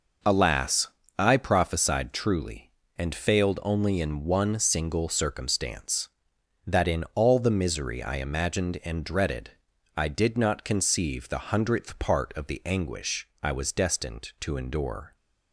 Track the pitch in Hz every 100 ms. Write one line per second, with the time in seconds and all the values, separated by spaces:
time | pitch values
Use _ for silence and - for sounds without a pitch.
0 | _ _ 107 98 90 69 67 - - _
1 | _ - 101 131 - 98 85 87 - 69
2 | 65 - 110 87 57 53 _ _ _ -
3 | 87 - - 104 98 92 101 104 104 92
4 | 78 76 78 92 101 110 - 85 82 82
5 | 82 - 76 - 64 - 64 52 - -
6 | - _ _ _ _ _ - 92 87 82
7 | - - 117 127 120 104 90 80 65 60
8 | 55 69 67 78 87 98 90 87 85 82
9 | 76 87 92 60 - _ _ _ _ -
10 | 78 71 113 113 110 107 - 104 - -
11 | 80 64 - - - 104 110 117 - -
12 | - 80 62 - 71 73 - 95 82 52
13 | - - - _ 71 65 67 - 90 -
14 | 64 57 - _ - 69 64 76 65 52
15 | - _ _ _ _